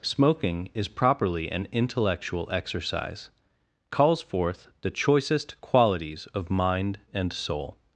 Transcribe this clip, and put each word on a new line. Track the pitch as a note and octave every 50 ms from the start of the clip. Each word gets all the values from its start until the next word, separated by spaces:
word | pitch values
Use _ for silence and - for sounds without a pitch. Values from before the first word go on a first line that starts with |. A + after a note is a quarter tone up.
| -
Smoking | - - - C#3 D3 D#3+ D#3+ - F2+ E2+ F2 F2+ - _
is | A2+ G2+
properly | - - - B2+ B2+ C#3 - A2 F#2+ E2+ E2 E2 -
an | - F2+ G2 -
intellectual | - A#2+ A#2+ A#2+ - B2 A2 G2 F2+ - - - - E2+ E2 -
exercise. | F#2 F#2 - - - F2+ - - E2+ E2 E2 F2 E2+ - - - _ _ _ _ _ _ _ _ _ _ _ _
Calls | - - C#3+ D#3 E3 D#3+
forth | - _ - F#2 F2 E2+ F#2+ - - - _ _
the | - F#2+
choicest | - - - - C#3+ C#3+ C3+ - D#3 D3 - - - _
qualities | - - - B2+ A#2 G#2+ F#2+ E2+ E2 D2+ D#2 - - - -
of | G2+ F2+ E2
mind | F#2+ F#2 F#2 F#2 F#2 F#2 F#2+ G2+ G2+ - _ _ -
and | G2+ F#2 F2+
soul. | - - - - D#2+ D2 C#2+ C#2+ - _ _ _ _